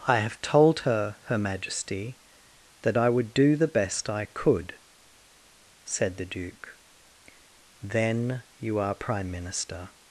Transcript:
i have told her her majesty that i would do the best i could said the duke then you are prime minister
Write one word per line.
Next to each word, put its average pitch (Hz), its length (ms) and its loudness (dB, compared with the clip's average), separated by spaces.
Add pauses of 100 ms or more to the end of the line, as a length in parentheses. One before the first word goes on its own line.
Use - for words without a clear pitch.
i 120 140 4
have 110 200 -4
told 156 380 6
her 104 460 -2
her 120 120 -2
majesty 98 800 -6 (680)
that 110 120 2
i 120 140 4
would 120 240 0
do 147 240 6
the 160 100 4
best 101 420 -2
i 107 140 -4
could 98 520 0 (1080)
said 92 320 -4
the 95 100 -8
duke - 520 -12 (1040)
then 117 640 -2 (160)
you 110 180 -4
are 101 160 0
prime 98 380 -4
minister 90 580 -10 (220)